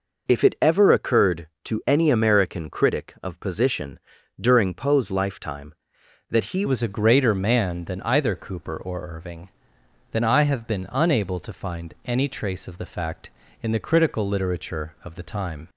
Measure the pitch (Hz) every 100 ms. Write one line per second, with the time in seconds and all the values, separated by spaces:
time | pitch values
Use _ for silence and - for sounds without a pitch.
0 | _ _ - 120 139 - 151 165 202 123
1 | - 120 98 82 80 _ - 110 - 147
2 | 165 117 110 104 92 90 78 - 135 82
3 | - - 92 85 101 85 131 - 71 69
4 | _ _ _ - 110 123 95 87 139 143
5 | 110 95 98 - 78 71 73 _ _ _
6 | _ _ _ 113 - 185 196 123 113 101
7 | 107 135 127 98 98 123 92 87 87 92
8 | 85 135 131 90 - 90 - 80 92 90
9 | 82 82 87 82 90 _ _ _ _ _
10 | _ 117 113 131 147 131 113 101 92 131
11 | 170 127 92 90 - - 95 85 85 -
12 | - 123 139 - 104 92 - 87 90 -
13 | 82 82 - _ _ _ 113 113 - 165
14 | 160 - 101 101 92 90 - 80 78 _
15 | - 80 - 104 90 78 82